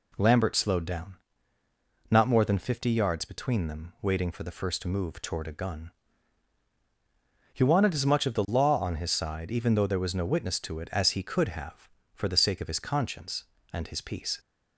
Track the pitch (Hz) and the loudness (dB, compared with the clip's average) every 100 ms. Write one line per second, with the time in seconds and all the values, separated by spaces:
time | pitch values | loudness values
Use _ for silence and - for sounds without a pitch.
0 | _ - 104 120 110 - 104 90 85 85 | _ 2 6 6 4 0 0 0 0 -6
1 | 90 92 _ _ _ _ _ _ _ _ | -8 -18 _ _ _ _ _ _ _ _
2 | _ 110 110 117 104 98 - 120 120 113 | _ 4 6 4 4 2 0 -2 0 0
3 | 98 82 - - - 117 80 78 82 _ | 0 -2 -6 -8 -2 -2 -2 -6 -12 _
4 | 101 92 90 - 87 - 92 - 87 98 | 0 0 0 -4 -10 -4 -4 -4 -2 -2
5 | 87 - - 82 78 76 95 80 82 _ | -2 -6 -6 -6 -6 -6 -6 -6 -12 _
6 | _ _ _ _ _ _ _ _ _ _ | _ _ _ _ _ _ _ _ _ _
7 | _ _ _ _ _ - 131 175 208 156 | _ _ _ _ _ 2 4 6 4 2
8 | 135 143 131 113 98 120 143 131 90 82 | 0 2 0 0 0 2 4 2 0 -2
9 | 85 - 78 80 82 120 120 107 98 95 | -2 -2 -4 -6 -4 0 2 4 4 2
10 | 92 92 87 170 110 - - 80 80 - | 0 -2 0 -2 -2 -6 -6 -8 -4 0
11 | 92 98 - - 165 - 71 - - _ | 0 0 -4 -2 -2 -4 -10 -14 -20 _
12 | _ - 98 90 - 92 87 80 - 143 | _ -6 0 2 2 0 -6 -6 -2 -2
13 | 123 - 90 - - _ _ 87 80 - | -2 -6 -10 -12 -12 _ _ -8 -6 -10
14 | - 98 - - _ _ _ | -8 -8 -8 -10 _ _ _